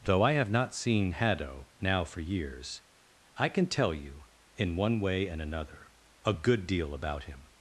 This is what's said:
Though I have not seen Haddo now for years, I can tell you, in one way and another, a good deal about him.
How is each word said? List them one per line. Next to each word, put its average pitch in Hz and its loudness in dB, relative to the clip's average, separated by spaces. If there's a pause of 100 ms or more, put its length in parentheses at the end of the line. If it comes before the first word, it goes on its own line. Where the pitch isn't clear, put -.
Though 95 6
I 131 6
have 135 2
not 117 2
seen 104 2
Haddo 73 -2 (140)
now 95 2
for 87 -10
years, 78 -6 (540)
I 127 0
can 180 2
tell 117 0
you, 71 -10 (320)
in 87 0
one 107 2
way 95 0
and 80 -6
another, 78 -8 (360)
a 110 2
good 98 2
deal 85 -2
about 71 -6
him. 67 -16 (140)